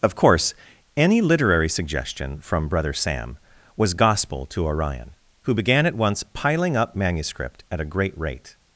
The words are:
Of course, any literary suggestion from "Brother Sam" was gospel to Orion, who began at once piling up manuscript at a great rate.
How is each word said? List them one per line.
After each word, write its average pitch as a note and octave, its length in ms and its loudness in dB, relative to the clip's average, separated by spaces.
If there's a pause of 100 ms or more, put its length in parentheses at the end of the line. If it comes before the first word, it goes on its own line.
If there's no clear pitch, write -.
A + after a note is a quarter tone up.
Of G#2+ 120 0
course, G2+ 380 4 (440)
any G3 240 4
literary A#2 480 4
suggestion C#2+ 720 -6
from D#2 280 -2
"Brother D2+ 260 -2
Sam" B1 440 -6 (400)
was G#2 160 2
gospel G2+ 540 0
to F2 180 -4
Orion, D2+ 460 -4 (320)
who C3 100 0
began B2 320 2
at E3+ 80 0
once G#2 300 0 (100)
piling D#3+ 420 -2
up A#2 200 0
manuscript E2+ 760 -4
at E2 100 -6
a D#2 60 -4
great F#2 320 -2
rate. D2+ 380 -8 (200)